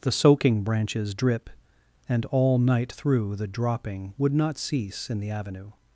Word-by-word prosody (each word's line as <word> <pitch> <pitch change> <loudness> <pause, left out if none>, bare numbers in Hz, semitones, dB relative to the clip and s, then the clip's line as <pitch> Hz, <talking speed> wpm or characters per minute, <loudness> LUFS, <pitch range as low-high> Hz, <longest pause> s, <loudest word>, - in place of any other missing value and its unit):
The 130 - -1
soaking 135 -5 +5
branches 110 -1 -2
drip, 120 +2 -1 0.6
And 120 -2 0
all 130 -2 +3
night 125 -1 +2
through 115 -8 -1
The 105 +1 -5
dropping 110 -3 -4
would 140 0 +1
not 155 -1 +1
cease 115 -10 -4
In 115 -4 -3
the 105 +1 -6
avenue. 100 -1 -8
115 Hz, 160 wpm, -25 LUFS, 105-130 Hz, 0.6 s, soaking